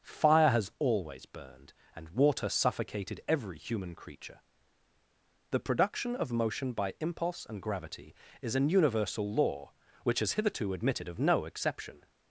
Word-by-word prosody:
Fire 155 0 +5
has 115 -5 +1
always 110 - -1
burned, 70 +2 -16 0.2
and 80 -1 -12
water 135 - +3
suffocated 100 -2 -1
every 110 - -1
human 95 0 -5
creature: - - -14 1.1
The - - +2
production 240 +4 0
of 165 - -3
motion 115 +2 -1
by 100 -4 -2
impulse 170 +2 -3
and 105 -3 -9
gravity - - -7 0.3
is 115 - -3
an 135 +2 +3
universal 110 - +2
law, 70 -9 0 0.3
which 120 0 +2
has - - +1
hitherto 200 - -1
admitted 120 +5 -1
of 85 -1 -9
no - - +3
exception. - - -5
115 Hz, 140 wpm, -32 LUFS, 95-150 Hz, 1.1 s, Fire